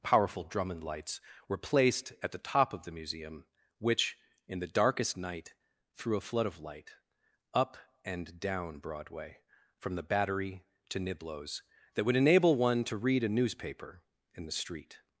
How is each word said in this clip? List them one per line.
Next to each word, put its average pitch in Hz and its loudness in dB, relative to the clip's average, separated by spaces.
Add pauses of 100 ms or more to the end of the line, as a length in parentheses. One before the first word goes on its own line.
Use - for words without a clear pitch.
Powerful 101 4
Drummond 90 -4
lights 78 -8 (260)
were 98 -2
placed - 2 (100)
at 90 -4
the 92 -10
top - 2
of 90 -10
the 85 -10
Museum, 80 -10 (340)
which, 113 0 (300)
in 92 -6
the 87 -4
darkest 110 2
night, 90 -8 (400)
threw 110 -2
a 95 -2
flood 117 0
of 85 -6
light 76 -14 (580)
up 127 2 (260)
and 87 -8
down 90 -4
Broadway, 78 -10 (360)
from 92 -6
the 82 -4
Battery 98 0 (260)
to 98 -4
Niblo's, 80 -6 (320)
that 107 0
would 123 4
enable 160 6
one 120 2
to - -4
read 120 2
a 110 0
newspaper 104 -2 (320)
in 85 -10
the 80 -10
street. - -10 (180)